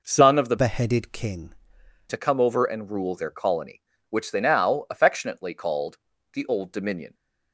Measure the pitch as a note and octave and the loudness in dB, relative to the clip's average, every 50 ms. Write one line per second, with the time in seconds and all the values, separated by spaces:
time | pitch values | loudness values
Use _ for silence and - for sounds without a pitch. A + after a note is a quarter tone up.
0 | _ - - - C#3 C3+ C#3+ D3 C3 A#2 A#2+ G2 B2+ A#2 - - A#2+ G#2+ A#2+ A#2 | _ -2 6 8 8 8 8 4 2 0 0 2 2 0 2 -2 0 0 0 -2
1 | - - - - - G#2+ F#2+ E2+ D#2 D2+ - - _ _ - - - - _ _ | -2 -4 -10 -8 -6 -6 -6 -8 -12 -14 -18 -20 _ _ -20 -20 -20 -20 _ _
2 | _ - - - - D3 C#3 C3 B2 B2 A2+ B2 A#2+ - - A2 G#2+ F#2+ G#2+ G2+ | _ -10 -10 -4 0 0 2 4 2 2 4 2 0 0 -2 -8 -8 -6 -6 -4
3 | F#2 F#2 F2+ - E2 D#2 _ - - G2 F2 D#2+ D2 - - _ _ _ _ _ | -4 -4 -4 -4 -6 -8 _ -2 -2 0 0 0 -4 -10 -16 _ _ _ _ _
4 | _ _ - A2 - - - G2 G#2+ C#3+ D#3 A#2 F2+ G2 C3 - - _ - - | _ _ -4 -4 -4 -2 -4 0 2 2 2 4 4 2 0 0 -4 _ 0 2
5 | D3+ F3+ - - - B2 - _ F#2 F2+ E2 - - E2+ D2+ D2 D2 D#2+ - _ | 2 2 2 0 -10 -10 -10 _ -10 -10 -10 -6 -4 -4 -2 -2 -4 -6 -10 _
6 | _ _ _ _ _ _ _ C#3 C#3+ - A#2+ G2+ F#2+ F2+ - G#2+ G2 G#2 G2 E2+ | _ _ _ _ _ _ _ -8 -4 -2 -2 -4 -4 -6 -8 -6 -4 -4 -6 -6
7 | D2 - _ _ _ _ _ _ _ _ | -10 -16 _ _ _ _ _ _ _ _